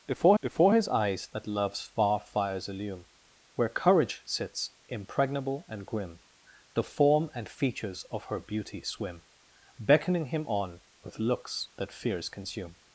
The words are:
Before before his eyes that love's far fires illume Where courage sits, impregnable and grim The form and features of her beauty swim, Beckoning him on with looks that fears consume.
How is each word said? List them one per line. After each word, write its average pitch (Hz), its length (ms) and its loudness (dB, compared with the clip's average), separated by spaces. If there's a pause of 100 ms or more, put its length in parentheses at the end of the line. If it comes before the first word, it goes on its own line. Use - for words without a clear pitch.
Before 185 340 6
before 190 340 4
his 226 140 4
eyes 101 440 0
that - 140 -6
love's 101 340 0
far 104 400 2
fires 98 480 -2
illume 95 380 -6 (480)
Where 113 160 2
courage 175 560 2
sits, - 460 -6 (140)
impregnable 135 800 -2
and 104 180 -8
grim 92 340 -6 (540)
The 113 80 2
form 147 520 2
and 110 140 -8
features 110 600 -4
of - 160 -6
her 101 140 -4
beauty 101 420 -6
swim, 87 400 -8 (560)
Beckoning 156 480 4
him 151 200 -4
on 95 340 -2 (220)
with - 160 -12
looks - 500 -2 (100)
that 98 140 -6
fears 95 360 -4
consume. 92 480 -10 (180)